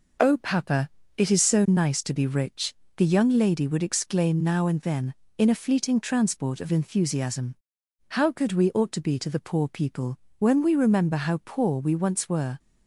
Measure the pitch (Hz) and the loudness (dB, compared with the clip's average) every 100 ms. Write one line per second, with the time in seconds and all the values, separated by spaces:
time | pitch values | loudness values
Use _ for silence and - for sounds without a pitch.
0 | _ - 254 285 - 185 - 139 139 - | _ 2 2 2 0 -4 0 -2 -2 -10
1 | - - 196 196 - 214 196 180 160 135 | -16 -2 2 2 2 2 4 4 2 -2
2 | - 143 135 139 131 - - _ - - | -4 -2 -2 -2 -4 -6 -10 _ -20 0
3 | 170 185 240 247 208 156 139 156 175 - | 2 4 4 4 2 2 0 -2 -2 -4
4 | - 185 165 160 160 175 175 165 170 139 | -2 0 2 2 0 0 0 -2 -2 -4
5 | 131 - - - 220 226 - 262 - 247 | -4 -8 -18 0 2 2 0 -2 0 -2
6 | - 247 208 - 135 131 165 165 151 208 | 0 0 0 0 -6 -6 -2 -2 0 -2
7 | 160 143 127 127 127 - _ _ _ _ | 0 -2 -4 -4 -8 -10 _ _ _ _
8 | _ - 311 - 269 185 185 214 220 - | _ -2 0 0 -2 2 2 2 -2 -2
9 | 156 139 156 151 - 165 147 - 143 - | -2 -2 -2 -6 -2 -2 -2 -2 -4 -4
10 | 123 131 - _ 214 277 320 302 240 202 | -6 -8 -14 _ 2 2 2 2 4 4
11 | 170 156 147 170 - - 226 135 143 160 | 2 0 -2 -4 -4 -2 -2 0 -2 0
12 | 190 185 - 170 135 131 _ _ | -2 -4 -4 -4 -4 -8 _ _